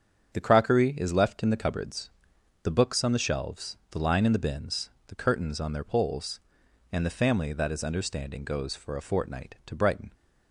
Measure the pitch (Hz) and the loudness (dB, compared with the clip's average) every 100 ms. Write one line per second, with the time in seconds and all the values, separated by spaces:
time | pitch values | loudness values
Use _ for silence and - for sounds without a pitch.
0 | _ _ _ - - 113 - 123 127 143 | _ _ _ -8 8 8 8 4 4 2
1 | 90 90 104 - 110 110 80 - - - | 0 4 4 2 0 0 -2 -4 -8 -10
2 | - _ _ _ _ _ - 80 - - | -14 _ _ _ _ _ -2 2 2 2
3 | 123 120 - 69 - - - - _ 80 | 0 0 0 -4 -4 -10 -14 -16 _ -2
4 | 78 90 110 110 78 71 85 - - _ | 2 4 4 4 0 -4 -6 -8 -8 _
5 | _ - - - 82 73 78 73 71 120 | _ -4 -2 0 -4 -4 -4 -6 -2 -2
6 | 92 69 - - _ _ _ _ _ 90 | -2 -4 -10 -14 _ _ _ _ _ -2
7 | 85 - 127 110 76 76 76 76 78 85 | -2 0 0 0 -2 -2 -2 -2 -4 -4
8 | 95 78 69 69 69 73 69 - - 69 | -4 -6 -8 -10 -6 -4 -4 -8 -8 -8
9 | - 95 - 65 - - - 80 101 - | -2 -2 -2 -10 -12 -20 -16 0 0 0
10 | - _ _ _ _ | -10 _ _ _ _